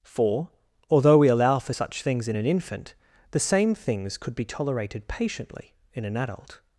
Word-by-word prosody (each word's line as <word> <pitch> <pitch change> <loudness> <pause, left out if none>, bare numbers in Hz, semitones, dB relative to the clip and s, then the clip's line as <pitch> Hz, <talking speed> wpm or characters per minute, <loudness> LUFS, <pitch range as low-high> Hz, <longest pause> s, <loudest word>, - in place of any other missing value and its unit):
For, 155 - -1 0.4
although 150 0 +8
we 145 -1 +7
allow 125 +2 +4
for 130 +2 -7
such 125 - -5
things 125 -5 -2
in 110 -2 -2
an 105 +1 -3
infant, 170 +4 -3 0.4
the - - 0
same 210 +3 +3
things 100 - -5
could - - -10
be 120 - -4
tolerated 110 -5 -5
patiently 230 -3 -7 0.2
in 120 - -8
an 105 +2 -5
adult. 130 0 -8
130 Hz, 175 wpm, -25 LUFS, 110-150 Hz, 0.4 s, although